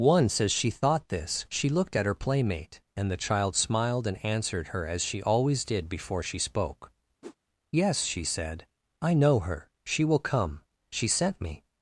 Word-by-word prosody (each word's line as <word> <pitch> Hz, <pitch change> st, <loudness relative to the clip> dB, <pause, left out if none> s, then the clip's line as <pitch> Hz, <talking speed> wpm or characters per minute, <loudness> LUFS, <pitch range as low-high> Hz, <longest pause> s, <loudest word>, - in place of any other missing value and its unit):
Once 135 Hz, -, +6 dB
as 100 Hz, -3 st, +3 dB
she 115 Hz, -, +2 dB
thought 140 Hz, +7 st, +1 dB
this 90 Hz, -3 st, -3 dB
she 145 Hz, -, +1 dB
looked 185 Hz, +6 st, 0 dB
at 105 Hz, -1 st, +2 dB
her 100 Hz, -, +1 dB
playmate, 115 Hz, -, -2 dB, 0.2 s
and 100 Hz, -1 st, -2 dB
the 90 Hz, -, -2 dB
child 100 Hz, -2 st, 0 dB
smiled 120 Hz, +1 st, +2 dB
and 95 Hz, +1 st, -5 dB
answered 110 Hz, -7 st, -2 dB
her 85 Hz, -4 st, -4 dB
as 85 Hz, +1 st, -2 dB
she 100 Hz, -, -2 dB
always 125 Hz, +6 st, +2 dB
did 95 Hz, -8 st, -3 dB
before -, -, -5 dB
she -, -, -5 dB
spoke. -, -, -3 dB, 0.8 s
"Yes," 175 Hz, 0 st, +3 dB
she 85 Hz, -3 st, -2 dB
said; 80 Hz, +3 st, -3 dB, 0.4 s
"I 165 Hz, +2 st, +3 dB
know 145 Hz, -6 st, +6 dB
her. 90 Hz, -3 st, -7 dB, 0.2 s
She 155 Hz, -, +1 dB
will 155 Hz, -3 st, +2 dB
come. 85 Hz, -, -1 dB, 0.3 s
She 115 Hz, -, -1 dB
sent 180 Hz, -, +2 dB
me." 85 Hz, -6 st, -9 dB
110 Hz, 185 wpm, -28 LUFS, 90-140 Hz, 0.8 s, Once